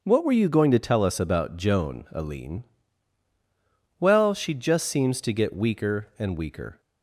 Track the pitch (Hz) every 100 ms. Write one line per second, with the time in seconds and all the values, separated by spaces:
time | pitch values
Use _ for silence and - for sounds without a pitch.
0 | - 254 339 240 190 156 151 120 - 117
1 | 95 - 85 87 71 85 101 98 76 62
2 | - - 78 71 64 90 - _ _ _
3 | _ _ _ _ _ _ _ _ _ _
4 | 180 214 208 202 - 139 160 165 - 147
5 | 131 127 - 107 107 90 113 104 104 104
6 | 104 _ 104 82 78 - 57 - _ _